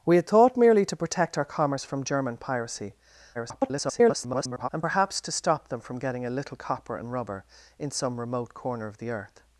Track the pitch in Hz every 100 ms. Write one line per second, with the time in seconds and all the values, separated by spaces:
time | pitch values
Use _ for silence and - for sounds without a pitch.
0 | - 175 165 214 247 247 233 214 196 170
1 | 165 - 165 - 143 - 147 139 - 139
2 | 131 139 131 120 - 123 117 - 101 _
3 | _ - - 120 117 - - 139 139 -
4 | - - 123 127 127 123 123 156 160 147
5 | 190 - - - 185 151 _ 120 - 127
6 | 131 123 123 127 143 135 - 127 - 110
7 | 120 127 107 98 - - - _ 147 -
8 | 131 120 120 123 117 - 131 120 107 104
9 | 113 113 92 - _